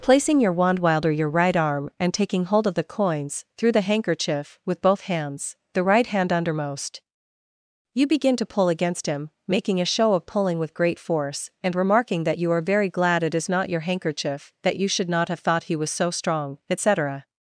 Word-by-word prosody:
Placing 280 +2 +5
your 210 -6 +4
wand 180 +1 +2
wilder 160 -2 +3
your 155 0 0
right 175 +3 +3
arm, 145 -3 0
and 180 0 +1
taking 190 -2 0
hold 210 +4 +2
of 200 - +1
the 170 - -1
coins 155 -7 -3
(through 230 +1 +2
the 215 -4 +2
handkerchief) 165 -8 -1
with 180 -3 -3
both 190 +1 +4
hands, 150 -6 -5 0.2
the 185 - +2
right 205 +6 +5
hand 190 -5 0
undermost, 165 - -3 0.9
you 270 +4 +3
begin 270 -3 +3
to 225 - -2
pull 190 -3 +1
against 175 +1 -2
him, 150 -1 -4 0.2
making 195 0 0
a 180 -1 +1
show 225 -3 +4
of 170 -3 0
pulling 190 -5 -1
with 160 -1 -6
great 170 -1 +1
force, 145 -5 -4
and 185 -2 -1
remarking 195 -1 +2
that 160 -2 0
you 170 0 -1
are 170 - +2
very 195 +3 +2
glad 175 -1 +2
it 160 - -2
is 165 +1 -1
not 190 +1 0
your 170 -2 -2
handkerchief, 160 -5 -4
that 185 0 +1
you 195 +2 0
should 195 -1 0
not 170 0 +1
have 170 -2 -6
thought 165 -1 +1
he 175 - -3
was 155 0 -2
so 175 -1 0
strong,, 150 -5 -3
et 180 - -1
cetera. 145 -10 0
175 Hz, 210 wpm, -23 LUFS, 160-195 Hz, 0.9 s, Placing